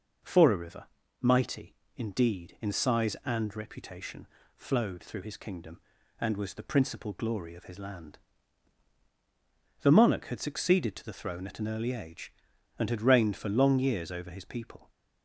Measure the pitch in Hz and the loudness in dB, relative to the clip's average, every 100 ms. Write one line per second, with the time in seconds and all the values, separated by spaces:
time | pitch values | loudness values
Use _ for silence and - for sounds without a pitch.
0 | _ _ - 180 151 92 85 85 - _ | _ _ 2 6 6 6 -4 -12 -16 _
1 | _ _ 123 127 127 - 87 _ _ - | _ _ 4 4 2 -8 -14 _ _ -8
2 | 110 98 120 95 87 - 107 - 131 117 | -4 2 2 0 -10 -6 -4 -2 0 0
3 | 113 - 139 117 107 107 107 - - 92 | 0 -2 -4 -2 -2 -6 -10 -12 -12 -12
4 | - 90 92 _ _ _ - 131 107 90 | -12 -12 -16 _ _ _ -2 -2 0 -8
5 | - 101 98 - - 90 82 82 _ _ | -10 -8 -8 -10 -10 -10 -10 -16 _ _
6 | _ _ 113 101 101 - - 143 131 - | _ _ -4 -2 -4 -8 0 0 0 -2
7 | 107 98 113 110 85 85 - 90 101 92 | -10 -4 -4 -4 -6 -12 -14 -10 -8 -10
8 | 80 - _ _ _ _ _ _ _ _ | -12 -18 _ _ _ _ _ _ _ _
9 | _ _ _ _ _ _ _ _ 143 175 | _ _ _ _ _ _ _ _ 6 8
10 | 233 107 - 120 151 - - 185 123 - | 8 4 -2 -6 -6 -4 2 2 2 -6
11 | - - 98 87 95 - 107 110 117 123 | -12 -8 -6 -6 -8 -4 -4 -2 -4 -4
12 | 82 82 - _ _ _ _ - 110 117 | -10 -12 -16 _ _ _ _ -4 -2 2
13 | 117 127 110 98 107 107 139 131 135 101 | 6 6 6 0 -2 2 4 4 2 -2
14 | 82 87 85 92 - 120 117 - - _ | -4 -8 -8 -12 -10 -10 -10 -16 -20 _
15 | _ _ | _ _